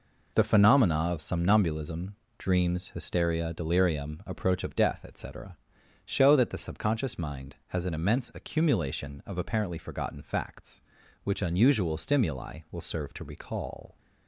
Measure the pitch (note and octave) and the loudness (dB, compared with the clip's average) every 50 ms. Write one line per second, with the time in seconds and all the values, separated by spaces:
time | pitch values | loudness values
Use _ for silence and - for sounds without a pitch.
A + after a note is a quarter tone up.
0 | _ _ _ _ _ _ _ - G#2 - - G#2 G2+ G#2+ C3 C#3+ A#2 F2 D#2 D#2 | _ _ _ _ _ _ _ 0 2 4 6 6 8 8 6 6 4 4 4 2
1 | D#2+ F2 F2 D#2+ - - F#2 E2+ E2+ F#2 G#2 A2 F#2+ E2 D2+ D#2 D2+ D#2 E2 E2 | 2 0 -2 -2 -2 -2 0 0 2 4 4 4 4 2 0 -2 -4 -4 -4 -6
2 | F2+ F#2+ G#2 _ _ _ _ _ - F#2 F#2 F2+ F2+ F2 F2 F2 - - - E2+ | -6 -8 -10 _ _ _ _ _ 0 2 4 4 4 2 0 -2 -4 -6 -8 -6
3 | - - - F2 E2+ E2+ E2 E2 E2 E2 E2 - E2 D#2+ E2+ F#2 F#2 F2+ D#2 D2 | -6 -2 0 2 2 2 2 0 -2 -2 -4 -4 -2 2 2 4 4 4 2 0
4 | C#2+ D2 D#2 D#2+ - - F2 - - F#2+ F#2 - - D2+ - - G#2+ F#2+ - - | -4 -6 -8 -8 -8 -10 -10 -2 0 0 0 0 -2 -4 0 2 2 2 0 -4
5 | - - - - - - - A1+ - F#2+ F2+ _ _ _ _ _ _ _ _ _ | -12 -12 -10 -10 -10 -8 -10 -10 -12 -12 -14 _ _ _ _ _ _ _ _ _
6 | _ - - - C3+ C#3 D3+ C3+ A#2+ - - - - - D2 - - G#2+ A2+ A2+ | _ -10 0 4 6 6 6 6 4 0 0 -4 -2 -4 -4 -2 0 0 0 0
7 | - C3 - - E2 D2 C#2+ C2+ C2+ C#2 - _ _ _ - F2+ E2+ F2+ D#2+ D#2+ | -2 -6 -4 -4 -4 -4 -4 -6 -8 -12 -14 _ _ _ -4 -2 -2 0 -2 0
8 | E2 G2 A2+ C3 - - - D#2+ _ - - D3+ E3 D#3+ B2 F#2 D2+ C2+ - - | 2 2 2 0 0 -4 -8 -10 _ -4 -2 0 2 2 2 2 0 -2 -4 -6
9 | - C#2+ C#2+ C#2+ - - F#2+ F2 F2 - - A2 G#2 F2 F2 D#2+ - - D2 D#2 | -6 -8 -10 -10 -8 -6 -4 -4 -2 -2 -2 -2 -2 -2 -4 -6 -8 -8 -6 -4
10 | C#2+ - - D2 - - - F#2+ - - _ - - - - - _ _ _ _ | -6 -4 -6 -10 -8 -4 -4 -4 -4 -4 _ -14 -12 -12 -12 -12 _ _ _ _
11 | _ _ _ _ _ G2+ G2 - G2 E2+ E2+ F2+ A2+ C#3 C#3 A2 F#2 D#2+ D#2 D#2 | _ _ _ _ _ -2 -2 0 0 0 2 4 4 4 4 4 0 0 -2 -2
12 | - - C#3+ C#3+ A2 D#2+ C#2 B1 A1 G#1+ A#1+ D2 - _ - E2+ - - - D#2+ | -2 0 2 2 2 0 -2 -4 -8 -8 -10 -12 -14 _ -8 -4 -4 -2 -2 -2
13 | D2 C#2 - - D#2+ C#2+ D2+ - - - A#2 G2+ D#2 - - G1+ G1+ - _ _ | -4 -6 -8 -10 -10 -10 -10 -12 -10 -8 -6 -6 -6 -6 -8 -12 -16 -18 _ _
14 | _ _ _ _ _ | _ _ _ _ _